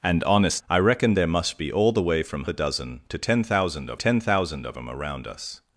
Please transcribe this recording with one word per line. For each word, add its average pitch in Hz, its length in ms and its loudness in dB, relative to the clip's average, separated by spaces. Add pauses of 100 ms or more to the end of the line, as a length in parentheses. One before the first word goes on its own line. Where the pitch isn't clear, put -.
And 87 200 2
honest 98 460 2
I 90 100 4
reckon 113 360 4
there 90 120 4
must 85 320 -2
be 76 120 -4
all 107 220 2
the 110 100 0
way 82 200 2
from 71 260 -8
a 85 60 -6
dozen 69 540 -4
to - 100 -10
ten 117 240 0
thousand 87 480 -2
of - 120 -10
ten 117 240 0
thousand 87 480 0
of 60 120 -8
'em 62 120 -10
around 67 380 -8
us." - 360 -14 (140)